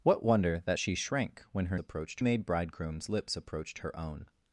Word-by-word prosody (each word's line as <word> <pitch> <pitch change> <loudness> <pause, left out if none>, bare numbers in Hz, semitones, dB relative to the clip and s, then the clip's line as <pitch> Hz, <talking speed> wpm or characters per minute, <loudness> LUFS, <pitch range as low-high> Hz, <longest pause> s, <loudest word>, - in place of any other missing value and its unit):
What - - +6
wonder 90 -7 +5
that 90 - +2
she 95 - +2
shrank 90 - -1
when 95 -2 0
her 90 0 0
approached 80 +5 -7
made 120 -3 +3
bridegroom's 80 -2 -2
lips 105 -1 0
approached 80 0 -7
her - - -7
own! 80 -3 -7
85 Hz, 185 wpm, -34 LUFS, 80-100 Hz, -, What